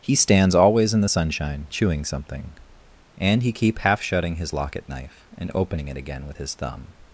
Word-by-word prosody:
He 135 - 0
stands 95 -7 +6
always 110 +4 +5
in 110 - +3
the 100 - +2
sunshine 75 -5 -2
chewing 80 -9 -2
something; 70 -2 -9 0.6
and 105 +6 +2
he 120 - 0
keep 110 0 -1
half 100 +1 +2
shutting 85 -2 -2
his 80 -3 -7
locket 70 -1 -7
knife 65 -1 -14
and - - -8
opening 85 -6 -4
it 70 - -11
again 70 +1 -11
with 70 - -15
his - - -7
thumb. - - -11
85 Hz, 195 wpm, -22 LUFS, 75-100 Hz, 0.6 s, stands